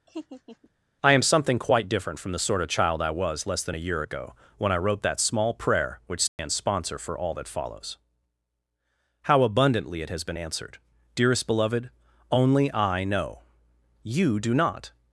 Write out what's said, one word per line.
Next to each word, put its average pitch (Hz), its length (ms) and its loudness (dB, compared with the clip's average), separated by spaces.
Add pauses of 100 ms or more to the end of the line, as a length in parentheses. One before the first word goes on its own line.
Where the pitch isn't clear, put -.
(1000)
I 139 120 8
am 131 80 6
something 143 360 2
quite 117 300 2
different 92 320 -4
from 95 120 -8
the 87 60 -4
sort 95 240 0
of 80 60 -2
child 82 320 0
I 80 100 0
was 80 360 -4
less 90 160 -4
than 87 140 -6
a 82 100 -8
year 87 180 -2
ago 65 320 -8 (240)
when 101 160 0
I 90 60 2
wrote 101 240 -2
that 80 180 -2
small 113 320 0
prayer 80 540 -2
which 87 180 -4
stands - 300 -6
sponsor 87 440 -2
for - 200 -8
all 82 160 -4
that 71 140 -10
follows. 58 500 -10 (1300)
How 143 180 6
abundantly 107 580 2
it 78 80 -4
has 82 160 -6
been 82 140 -8
answered, - 420 -10 (380)
dearest 123 320 4
Beloved, 113 420 0 (400)
only 135 420 4
I 95 300 2
know: 95 380 -2 (640)
you 120 340 2
do 117 160 0
not! 139 380 0 (220)